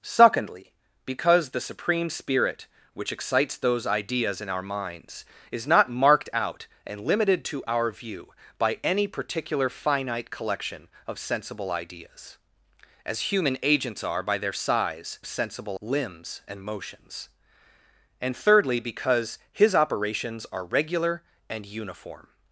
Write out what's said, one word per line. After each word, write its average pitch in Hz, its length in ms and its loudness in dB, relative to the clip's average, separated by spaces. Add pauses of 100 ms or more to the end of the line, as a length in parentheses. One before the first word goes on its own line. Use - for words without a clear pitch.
SECONDLY, 107 720 6 (320)
because 160 440 4
the 123 120 -2
Supreme 170 480 -2
Spirit 120 580 0 (260)
which - 200 -4
excites - 420 0
those 123 320 0
ideas 104 540 0
in 101 80 -6
our 92 140 -2
minds, 95 600 -8 (260)
is 113 160 -6
not 165 240 4
marked 139 440 4
out 107 340 -4 (180)
and 104 140 -8
limited 185 460 2
to 139 200 -6
our 117 240 0
view 104 440 -10 (240)
by 110 260 2
any 196 240 2
particular 143 600 -2
finite 131 600 -2
collection 98 600 -4 (180)
of 107 100 -6
sensible 107 540 -4
ideas, 87 640 -8 (680)
as - 260 -4
human 156 320 0
agents 131 400 0
are 90 180 -2
by 101 160 0
their 98 140 -2
size, 92 720 -2
sensible, 107 560 -6
limbs, 107 680 -6
and 101 120 -10
motions. - 680 -10 (920)
And 127 140 -2
thirdly, 151 460 6
because 120 580 0 (140)
His 202 200 6
operations 113 760 0
are 92 140 -6
regular 160 580 -2 (260)
and 110 160 -8
uniform. 101 680 -10 (180)